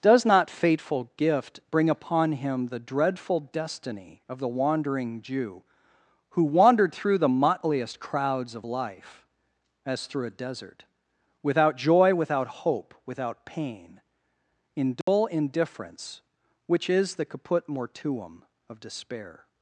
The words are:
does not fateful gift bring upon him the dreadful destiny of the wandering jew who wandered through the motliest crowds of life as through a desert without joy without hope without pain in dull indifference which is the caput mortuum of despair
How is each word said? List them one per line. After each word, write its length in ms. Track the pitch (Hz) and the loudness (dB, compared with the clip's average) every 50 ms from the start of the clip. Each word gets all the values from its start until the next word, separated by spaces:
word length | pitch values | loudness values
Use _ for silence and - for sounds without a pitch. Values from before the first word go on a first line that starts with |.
does 240 | - 208 233 254 - | 8 8 6 8 8
not 240 | 226 202 185 165 - | 6 6 6 4 2
fateful 640 | - - - 170 160 156 - - 151 131 120 117 _ | -2 0 2 2 2 2 0 -6 -4 -4 -4 -8 _
gift 440 | - 147 160 151 135 - - _ - _ _ | 0 2 2 2 0 -2 -6 _ -20 _ _
bring 180 | - 160 160 | 0 2 2
upon 440 | 160 147 - - - 170 165 160 156 | 2 2 0 -4 -2 0 2 2 2
him 360 | 151 123 127 139 135 127 123 | 0 -2 -4 -4 -2 -2 -4
the 120 | 120 127 120 | -4 -6 -10
dreadful 600 | 120 - 131 139 151 180 190 180 - - 185 165 | -10 -6 -2 0 0 0 0 -4 -4 -4 -4 -4
destiny 840 | 147 131 - 156 160 160 - - - 131 110 101 95 85 - _ _ | -4 -6 -8 -8 -8 -8 -10 -10 -10 -10 -10 -10 -12 -18 -20 _ _
of 120 | - 127 127 | -14 -10 -6
the 80 | 135 | -6
wandering 760 | 123 120 127 135 147 156 156 147 143 139 135 127 117 113 113 | -6 -2 0 0 0 0 0 0 -2 -2 -2 -4 -6 -8 -10
jew 400 | 113 - 131 135 123 104 90 92 _ _ _ _ _ _ _ _ _ _ _ _ _ _ | -10 -6 -6 -4 -4 -6 -8 -14 _ _ _ _ _ _ _ _ _ _ _ _ _ _
who 120 | - 180 165 | 0 0 0
wandered 480 | 147 143 170 196 240 254 214 202 170 | 2 4 6 6 6 6 6 2 0
through 280 | - - - 202 196 185 | 0 -4 -2 0 2 2
the 80 | 156 | 2
motliest 720 | 135 127 131 143 156 180 - - 160 147 135 117 110 - - | 2 4 4 2 2 2 0 -2 -2 -2 -2 -4 -6 -10 -14
crowds 560 | - - - 143 139 139 135 131 127 120 117 | -10 -6 -4 -2 -2 -2 -2 -4 -6 -8 -12
of 100 | 113 | -12
life 640 | 98 117 120 127 127 107 95 87 - - - - _ _ _ _ _ _ _ _ _ _ _ _ _ | -10 -8 -6 -6 -6 -8 -10 -16 -20 -20 -20 -20 _ _ _ _ _ _ _ _ _ _ _ _ _
as 220 | 135 131 120 - | -8 -6 -6 -8
through 200 | - - 143 123 | -8 -6 -6 -6
a 100 | 113 95 | -6 -8
desert 480 | - 127 127 127 - 104 90 - - - _ _ _ _ _ _ _ _ _ _ _ | -10 -10 -10 -10 -12 -14 -18 -20 -20 -20 _ _ _ _ _ _ _ _ _ _ _
without 320 | - 143 135 160 156 156 151 | -2 2 4 6 4 4 2
joy 400 | 127 123 151 165 180 185 190 190 | 2 4 6 6 8 8 6 6
without 320 | 170 156 - 151 135 131 | 2 0 0 0 -2 -2
hope 480 | 120 - - - 170 139 101 - _ - _ _ | -4 -8 -4 -2 -2 -2 -2 -6 _ -20 _ _
without 400 | - 123 131 131 117 113 _ _ | -12 -8 -6 -6 -8 -8 _ _
pain 540 | - - 165 151 135 113 98 87 87 95 98 _ _ _ _ _ _ _ _ _ _ _ _ _ _ _ | -14 -8 -8 -8 -8 -8 -12 -18 -20 -20 -20 _ _ _ _ _ _ _ _ _ _ _ _ _ _ _
in 160 | 156 135 131 | -2 -2 -2
dull 340 | 123 - - 180 196 208 220 | -2 -2 0 2 2 2 2
indifference 960 | 220 170 156 151 139 131 165 165 - - - 98 85 - - - - - - _ _ _ _ _ _ _ _ _ | 0 0 -2 -2 -2 0 -2 -2 -2 -4 -16 -16 -16 -16 -18 -16 -18 -18 -20 _ _ _ _ _ _ _ _ _
which 200 | - 170 165 - | -2 -2 0 0
is 280 | - 185 190 196 185 - | 0 2 2 0 0 -4
the 100 | - 151 | -8 -8
caput 420 | _ - 135 _ - 180 170 _ | _ -8 -16 _ -2 -2 -2 _
mortuum 760 | - 147 131 120 117 _ - - 151 135 117 95 82 82 87 _ _ _ _ _ _ | -4 -6 -6 -6 -8 _ -8 -6 -4 -4 -4 -8 -14 -18 -20 _ _ _ _ _ _
of 100 | 113 110 | -18 _
despair 680 | - 110 - - - _ 127 113 104 87 80 - _ _ _ _ | -16 -16 -14 -16 -12 _ -12 -12 -12 -16 -18 -20 _ _ _ _